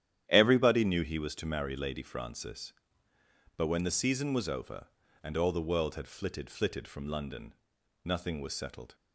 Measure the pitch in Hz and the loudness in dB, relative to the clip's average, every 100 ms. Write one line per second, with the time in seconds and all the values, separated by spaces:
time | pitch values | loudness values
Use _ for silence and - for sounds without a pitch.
0 | _ _ - 101 110 127 123 117 104 87 | _ _ 4 6 8 8 8 6 4 2
1 | 78 78 76 - 80 76 69 67 69 65 | 0 -2 -4 -6 -4 -4 -4 -4 -4 -6
2 | - 62 60 58 57 55 - _ _ _ | -8 -8 -8 -10 -12 -12 -16 _ _ _
3 | _ _ _ _ _ - 80 85 87 - | _ _ _ _ _ -2 0 2 0 2
4 | 131 131 143 131 87 65 - 50 - _ | 0 0 0 0 -2 -6 -6 -12 -14 _
5 | _ _ 76 78 87 85 80 85 78 80 | _ _ -4 2 2 2 0 2 0 -4
6 | 69 - 92 - 69 - 104 71 - - | -10 -6 -6 -6 -10 -2 -2 -2 -10 -10
7 | 71 76 71 62 57 - _ _ _ _ | -6 -4 -6 -10 -14 -20 _ _ _ _
8 | 87 90 90 78 69 - 73 - 60 _ | -4 -4 -2 -6 -6 -6 -8 -10 -18 _
9 | _ | _